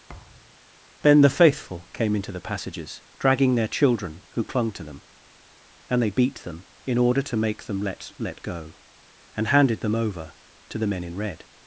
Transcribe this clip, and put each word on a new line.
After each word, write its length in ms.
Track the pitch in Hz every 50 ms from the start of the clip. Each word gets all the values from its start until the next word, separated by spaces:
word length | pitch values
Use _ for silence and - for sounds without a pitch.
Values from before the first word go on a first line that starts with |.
| _ - - - - - - - - - - - _ _ _ - _ - - _
Then 200 | - 147 147 151
the 80 | 139 139
faithful 580 | - - 175 156 - - - - 92 87 - - -
came 200 | - 117 107 104
into 180 | 104 98 -
the 80 | 90 90
passages, 600 | - - 104 98 - - 87 87 78 71 - - _ _ - -
dragging 360 | - 135 135 - 139 127 127
their 140 | 120 110 107
children, 540 | - - 151 127 120 104 101 82 78 90 - -
who 140 | - 120 107
clung 260 | - - 131 117 113
to 120 | 101 - 82
them; 160 | 76 71 69 - _ - _ _ - - - _ - - _ - - - - - -
and 140 | 127 123
they 80 | 120 104
beat 300 | 98 - 123 139 - -
them 260 | - 92 80 85 - - - - -
in 100 | 131 123
order 240 | 120 123 120 123 139
to 160 | 135 - -
make 280 | 110 110 107 107 - -
them 140 | - 101 98
let 340 | 101 98 - - - - -
let 240 | - 117 92 82 -
go, 320 | - 107 90 85 78 82 - - _ _ _ _ _ - _ - - _ -
and 140 | 110 110 107
handed 320 | 135 143 143 120 113 92
them 120 | - 104 110
over 400 | 113 113 110 92 90 80 80 - - - _ _ _ _ _
to 100 | - 113
the 80 | 110
men 160 | 104 98 90 87
in 100 | 87 85
red. 320 | 95 107 104 78 - - - - - -